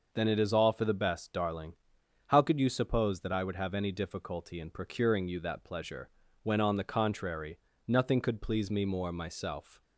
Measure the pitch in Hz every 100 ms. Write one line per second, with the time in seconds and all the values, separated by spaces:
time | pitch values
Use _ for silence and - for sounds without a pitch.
0 | _ - 110 107 107 107 110 - 110 98
1 | 98 85 - 90 85 82 78 - _ _
2 | _ _ - 143 143 151 131 - 113 117
3 | 107 92 92 92 95 90 95 101 101 92
4 | 95 92 - 87 - 85 80 - 92 -
5 | 117 104 90 90 85 67 - 87 - 65
6 | 62 _ _ _ 110 107 104 101 95 117
7 | 107 104 92 80 78 85 _ _ - 123
8 | 127 131 120 110 - 110 95 101 101 92
9 | 90 85 82 - 87 73 - - _